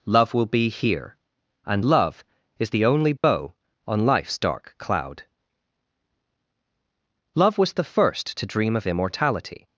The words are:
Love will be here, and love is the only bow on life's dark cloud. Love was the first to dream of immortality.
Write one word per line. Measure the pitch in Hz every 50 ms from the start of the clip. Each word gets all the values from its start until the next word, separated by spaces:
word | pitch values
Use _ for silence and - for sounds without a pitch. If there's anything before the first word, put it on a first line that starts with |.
| _
Love | 104 104 117 117 - -
will | 120 117
be | 113 - 117 117 113
here, | - - - 117 92 71 60 - _ _ _ _ _ _ _ _ _ _ _
and | - 101 101 107
love | 131 160 139 92 80 - - - _ _ _ _ _ _
is | _ 117 107
the | - 107 107
only | 117 139 151 156 151 147
bow | - - 156 110 73 69 - _ _ _ _ _ _ _
on | - 110 107 110
life's | 127 135 92 71 - -
dark | - - 90 69 - _ - _
cloud. | _ - - 101 85 67 69 73 - - _ _ _ _ _ _ _ _ _ _ _ _ _ _ _ _ _ _ _ _ _ _ _ _ _ _ _ _ _ _ _ _ _ _ _ _ _ _ _ _ _ _
Love | 156 180 214 208
was | - 190 - -
the | - 165
first | - - 214 190 104 - - - - -
to | - -
dream | 101 - 110 110 110 113
of | 113 98
immortality. | 92 87 87 92 95 - - 151 143 117 85 - - - - _ _ _